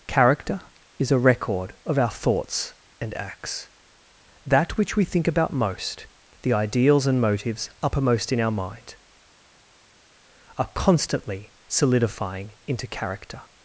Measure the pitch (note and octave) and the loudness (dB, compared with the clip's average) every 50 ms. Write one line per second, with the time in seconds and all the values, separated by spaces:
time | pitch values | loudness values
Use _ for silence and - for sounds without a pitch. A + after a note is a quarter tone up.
0 | _ - - C#3 B2 B2 D3 - - - G3 F#3 - - _ - _ _ _ - | _ -2 2 4 4 4 4 2 -2 -8 -8 -8 -8 -16 _ -20 _ _ _ -4
1 | C3 A#2+ C#3 B2+ B2 C3 A#2+ - - - G#2 F#2 F#2 F#2 - - _ - D3 C3+ | 0 2 2 6 6 4 4 4 0 -4 -2 -4 -4 -6 -12 -10 _ -2 0 0
2 | B2 A2 - - - C3+ G#2 F2 - - - - - - - _ _ _ _ _ | 0 0 -2 -2 0 2 2 2 0 -4 -8 -8 -8 -10 -12 _ _ _ _ _
3 | A#2+ A2 - - G2+ F#2+ - _ - - - - - - _ _ _ _ _ _ | -10 -8 -8 -8 -10 -10 -12 _ -12 -10 -10 -12 -14 -18 _ _ _ _ _ _
4 | _ _ _ _ _ - _ _ - C3 C3+ C3+ E3+ - - - G#3 - - G#3+ | _ _ _ _ _ -20 _ _ -2 2 2 2 2 2 0 -2 0 0 2 0
5 | F#3+ - - F3 D#3 E3+ D3+ E3+ D#3+ - - C3 A2+ G2 F#2 - - - - - | 0 2 0 0 0 2 2 2 0 0 0 0 0 0 -2 -4 -8 -10 -10 -10
6 | - - _ _ _ _ - - - B2 A2+ G#2+ G#2+ G#2 G#2+ B2 B2 C#3 D3 C#3+ | -16 -20 _ _ _ _ -20 -6 -2 0 0 2 0 0 2 4 4 6 4 4
7 | C3 C3+ C3 B2+ A#2 G#2+ G#2 G2+ - A#2 G#2+ - - - - _ - C#3+ - C#3+ | 4 2 2 4 4 2 2 0 -2 -6 -6 -6 -10 -12 -8 _ -4 -2 0 2
8 | C3+ B2+ A#2+ A2 - - C3 A#2 A#2 A2+ A2 G#2 F#2+ F#2+ - - - - - - | 2 2 2 2 0 -2 0 0 0 0 -2 -2 -4 -6 -10 -14 -18 -20 -20 -20
9 | _ _ _ _ _ _ _ _ _ _ _ _ _ _ _ _ _ _ _ _ | _ _ _ _ _ _ _ _ _ _ _ _ _ _ _ _ _ _ _ _
10 | _ _ _ _ _ _ _ - - - - - B2+ - - - - - F3+ D3+ | _ _ _ _ _ _ _ -20 -20 -16 -6 -6 -6 -4 -4 0 4 4 4 4
11 | - - - - - A#2+ G2 F#2+ G#2+ - _ _ _ - - - D#3 C3 B2 B2 | 2 -2 -4 -4 -4 -6 -8 -8 -10 -18 _ _ _ -6 0 2 2 4 4 4
12 | A2+ G#2 - - G#2 F#2 F#2+ F#2+ G2+ G#2+ - _ _ - C3 A2+ - G2 - - | 2 2 0 -4 -6 -6 -6 -8 -10 -12 -16 _ _ -6 -6 -6 -6 -10 -8 -8
13 | - F#2+ F#2+ - - - - B2 - - _ _ | -6 -6 -8 -8 -12 -16 -16 -18 -18 -20 _ _